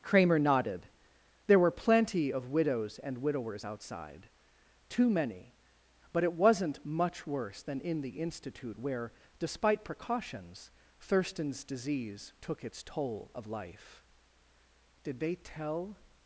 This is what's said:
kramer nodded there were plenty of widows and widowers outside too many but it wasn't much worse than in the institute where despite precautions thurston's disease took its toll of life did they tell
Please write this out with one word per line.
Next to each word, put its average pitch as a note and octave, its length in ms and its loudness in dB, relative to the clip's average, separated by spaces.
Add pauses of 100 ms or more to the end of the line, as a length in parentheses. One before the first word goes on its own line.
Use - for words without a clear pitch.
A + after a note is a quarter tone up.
kramer F3+ 380 6
nodded B2+ 480 2 (600)
there G3+ 120 10
were F3 120 6
plenty G#3 600 4
of B2+ 180 -4
widows C3+ 500 0
and C3 200 -6
widowers B2 460 -2
outside F#2 680 -12 (580)
too B3 220 2
many B2 460 -2 (560)
but E3+ 120 2
it E3+ 100 2
wasn't F3+ 520 4
much E3 420 -2
worse B2+ 340 -4
than C#3 200 -6
in E3 200 -4
the C3+ 180 -8
institute C3 600 -8
where A#2+ 320 -4 (280)
despite G#3+ 440 0
precautions G#2+ 880 -8 (280)
thurston's E3 640 -2
disease B2 800 -6
took - 220 -6
its - 180 -10
toll B2 540 -6
of A2 100 -8
life G#2+ 600 -10 (1000)
did C3+ 160 -6
they D#3+ 160 -2
tell E3+ 600 -8 (280)